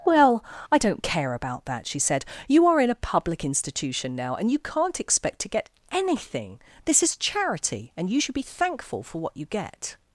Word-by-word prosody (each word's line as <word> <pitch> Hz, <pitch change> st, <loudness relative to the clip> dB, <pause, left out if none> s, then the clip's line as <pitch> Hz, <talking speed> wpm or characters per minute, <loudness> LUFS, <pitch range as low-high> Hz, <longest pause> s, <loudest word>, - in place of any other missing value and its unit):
"Well, 280 Hz, -, +7 dB, 0.3 s
I 300 Hz, -, +8 dB
don't 210 Hz, -, 0 dB
care 145 Hz, -7 st, -1 dB
about 125 Hz, +1 st, -7 dB
that," 125 Hz, -4 st, -7 dB
she 145 Hz, -, -4 dB
said. 140 Hz, 0 st, +2 dB, 0.2 s
"You 320 Hz, +5 st, +7 dB
are 335 Hz, -3 st, +6 dB
in 250 Hz, -3 st, +4 dB
a 245 Hz, -, +1 dB
public 170 Hz, -5 st, -2 dB
institution 135 Hz, -2 st, -2 dB
now, 125 Hz, 0 st, -4 dB
and 220 Hz, +6 st, 0 dB
you 295 Hz, -, +3 dB
can't 330 Hz, +4 st, -2 dB
expect -, -, +2 dB
to -, -, -3 dB
get -, -, -3 dB, 0.2 s
anything. 295 Hz, -, -3 dB, 0.3 s
This 315 Hz, +1 st, +7 dB
is 335 Hz, -1 st, +3 dB
charity, 155 Hz, -, -1 dB
and 175 Hz, +4 st, -4 dB
you 270 Hz, +6 st, +2 dB
should 290 Hz, -2 st, +1 dB
be 280 Hz, -, -2 dB
thankful 350 Hz, +1 st, -4 dB
for 165 Hz, -, -10 dB
what 160 Hz, -, -7 dB
you 150 Hz, -, -9 dB
get." 210 Hz, +6 st, -7 dB
205 Hz, 200 wpm, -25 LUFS, -, 0.3 s, I